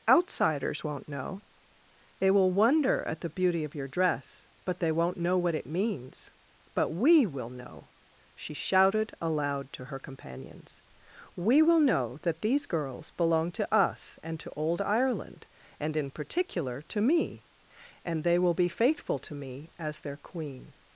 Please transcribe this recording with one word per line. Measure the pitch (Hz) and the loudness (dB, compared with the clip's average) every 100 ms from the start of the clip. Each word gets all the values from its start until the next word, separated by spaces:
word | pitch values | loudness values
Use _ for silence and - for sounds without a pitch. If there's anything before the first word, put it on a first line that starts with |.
| - | 6
"Outsiders | 285 359 - 180 147 147 143 | 6 4 0 0 0 -2 -2
won't | 151 143 - | -4 -6 -6
know. | 143 139 190 _ _ _ _ _ _ _ _ | -6 -6 -8 _ _ _ _ _ _ _ _
They | 190 | 2
will | 196 185 | 4 4
wonder | 180 226 311 269 139 - | 4 4 4 2 0 -2
at | 160 | -4
the | 165 | -6
beauty | 185 180 170 | 0 0 0
of | 151 | -4
your | 147 135 | -6 -6
dress, | 175 185 135 - - - _ | 0 0 0 -6 -20 -20 _
but | - 175 | -6 -2
they | 165 | 0
won't | 160 170 - | 2 0 0
know | 170 185 | 0 2
what | 175 | 2
it | 160 - | -2 -2
means; | 160 226 151 127 - - _ _ _ _ | -2 -2 -2 -8 -16 -20 _ _ _ _
but | - 139 | -2 -2
we | 165 269 330 208 | 2 6 6 4
will | 135 117 | 0 -6
know," | 127 123 - - _ _ _ _ | -8 -12 -14 -16 _ _ _ _
she | - - | -16 -12
shouted | 147 - 190 190 214 220 - | -8 0 4 4 2 -4 -4
aloud | 165 156 143 143 139 | -2 0 0 -2 -6
to | - | -12
her | 127 135 | -10 -8
companions | - 135 135 127 131 - 151 - _ - - - - | -8 -12 -10 -10 -10 -14 -18 -20 _ -20 -20 -20 -14
"we | - 180 277 | -4 2 4
will | 311 330 | 6 6
know | 285 160 117 135 | 4 4 0 -2
that | 175 160 | -2 0
these | 220 277 | 0 0
girls | - 160 139 110 - | 0 -2 -2 -6 -10
belong | - 165 160 165 | 0 2 2 0
to | - 208 | -2 2
us | 214 151 113 - - | 4 2 0 -12 -10
and | 160 160 | -8 -8
to | - | -8
old | - 156 175 | -4 -2 0
Ireland, | 196 220 262 202 64 - - - - - | 0 0 0 -2 -6 -14 -20 -20 -20 -6
and | 156 | -2
in | 151 139 | -2 -4
particular | - 143 - 370 180 131 123 | -6 -4 -2 -2 -2 -4 -6
to | - 208 | -4 0
me, | 226 339 131 113 _ _ _ - - - | 2 2 0 -6 _ _ _ -20 -20 -12
and | - 160 | -4 -2
they | 160 175 | 2 2
will | 180 | 2
be | 170 175 | 2 0
faithful | - 247 311 - 143 | 2 0 0 -4 -4
to | - | -4
me | 147 135 131 156 - | -10 -8 -10 -12 -8
as | 156 151 | -6 -6
their | 147 143 | -8 -10
queen." | - 175 151 131 123 - _ | -10 -8 -8 -10 -16 -20 _